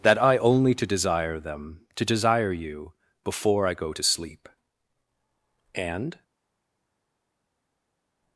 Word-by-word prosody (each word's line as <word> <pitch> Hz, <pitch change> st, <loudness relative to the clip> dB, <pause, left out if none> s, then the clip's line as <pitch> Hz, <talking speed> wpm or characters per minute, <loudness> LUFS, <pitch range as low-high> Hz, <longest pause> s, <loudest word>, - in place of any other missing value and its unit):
"That 110 Hz, +1 st, +6 dB
I 130 Hz, 0 st, +6 dB
only 130 Hz, +2 st, +4 dB
to 120 Hz, -2 st, -3 dB
desire 85 Hz, -5 st, -1 dB
them, 75 Hz, +4 st, -13 dB
to 115 Hz, -, -2 dB
desire 115 Hz, -2 st, +2 dB
you, 75 Hz, -4 st, -10 dB, 0.3 s
before 100 Hz, -2 st, 0 dB
I 90 Hz, -, -2 dB
go 80 Hz, -2 st, -7 dB
to -, -, -10 dB
sleep..." 80 Hz, -2 st, 0 dB, 1.3 s
"And?" -, -, -6 dB
95 Hz, 110 wpm, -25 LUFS, 80-115 Hz, 1.3 s, That